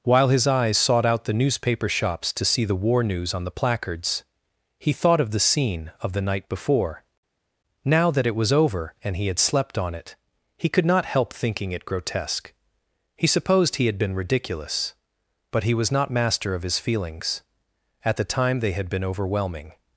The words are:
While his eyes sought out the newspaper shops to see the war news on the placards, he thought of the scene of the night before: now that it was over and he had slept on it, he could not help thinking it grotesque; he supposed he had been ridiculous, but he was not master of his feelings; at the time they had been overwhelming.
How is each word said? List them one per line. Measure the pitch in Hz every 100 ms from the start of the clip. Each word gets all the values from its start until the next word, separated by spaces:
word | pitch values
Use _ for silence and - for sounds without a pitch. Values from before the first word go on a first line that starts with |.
While | 120 127 135
his | 131 139
eyes | 131 117 104
sought | - 120
out | 117 117
the | -
newspaper | 110 135 - - 117 104
shops | - 101 85 -
to | -
see | 101 -
the | 104
war | 95 107 123
news | 113 90 90
on | 92
the | 90
placards, | - 127 117 - 82 - - _ _ _ _ _ _
he | -
thought | 139 170 165
of | 117
the | 104
scene | - - 127 85 80 -
of | 98
the | 95
night | 98 98 -
before: | 95 - 135 87 76 _ _ _ _ _ _ _ _
now | 131 160 170
that | 139 120
it | 110
was | 107
over | 143 156 92 80 _
and | 104 90
he | 101
had | 92
slept | - 143 135 -
on | 90
it, | 85 - - _ _ _ _
he | 170
could | -
not | 165 185
help | - 139 120
thinking | - 120 104 95
it | 87
grotesque; | - 92 - 95 85 - - _ _ _ _ _ _ _
he | 165
supposed | 170 - 190 170
he | - 120
had | 98
been | 101
ridiculous, | 95 90 127 - 82 76 - - _ _ _ _ _ _
but | 117
he | 104
was | 117 113
not | 139 139
master | 120 117 - 101
of | 92
his | 90 -
feelings; | - 110 87 80 - - _ _ _ _ _ _
at | 113 -
the |
time | - - 127 127
they | 110
had | 87 90
been | 95
overwhelming. | 95 92 95 101 98 80 78 - _